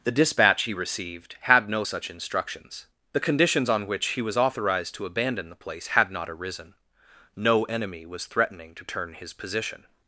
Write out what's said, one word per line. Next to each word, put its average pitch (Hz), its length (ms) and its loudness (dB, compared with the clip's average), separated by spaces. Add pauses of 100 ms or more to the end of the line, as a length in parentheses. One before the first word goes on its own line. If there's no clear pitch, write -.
The 120 80 0
dispatch 117 520 4
he 113 100 -4
received 90 680 -8
had 123 280 6
no 107 160 0
such - 260 -6
instructions; - 760 -6 (240)
the 147 80 0
conditions 147 500 4
on 104 200 2
which 98 220 -2
he 127 100 -4
was 110 160 -2
authorized 98 580 2
to 101 100 -8
abandon 101 440 -4
the 85 80 -16
place 85 320 -12
had 110 200 4
not 90 200 -6
arisen; 85 460 -10 (600)
no 110 300 4
enemy 95 420 -4
was 87 200 -10
threatening 85 480 -2
to - 100 -16
turn 85 300 -8
his - 180 -14
position. - 540 -6 (220)